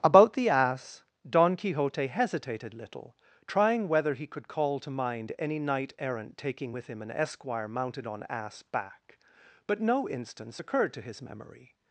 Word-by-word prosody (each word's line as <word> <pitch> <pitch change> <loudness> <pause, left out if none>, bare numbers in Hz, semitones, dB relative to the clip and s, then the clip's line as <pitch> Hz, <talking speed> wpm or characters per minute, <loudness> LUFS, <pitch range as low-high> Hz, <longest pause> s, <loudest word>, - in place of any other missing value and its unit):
About 195 +4 +11
the 250 -4 +2
ass, 130 -1 +2 0.3
Don 170 +2 +7
Quixote 145 -8 -1
hesitated 130 - -2
little, 115 -2 -14 0.3
trying 215 +1 +3
whether 155 -3 +3
he 150 - -8
could - - -12
call 145 -3 -1
to 145 - -11
mind 120 -4 -4
any 155 -1 -3
knight 135 -2 -2
errant 125 -6 -6
taking 135 -3 -5
with 125 0 -9
him 110 -2 -10
an 110 - -10
esquire 125 -6 -3
mounted 125 +1 -5
on 105 -1 -8
ass 105 -2 -7
back, - - -7 0.5
but 205 +1 0
no 240 +5 +2
instance 115 -2 -9
occurred - - 0
to - - -10
his - - -12
memory. 60 +1 -17
135 Hz, 165 wpm, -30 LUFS, 115-155 Hz, 0.5 s, About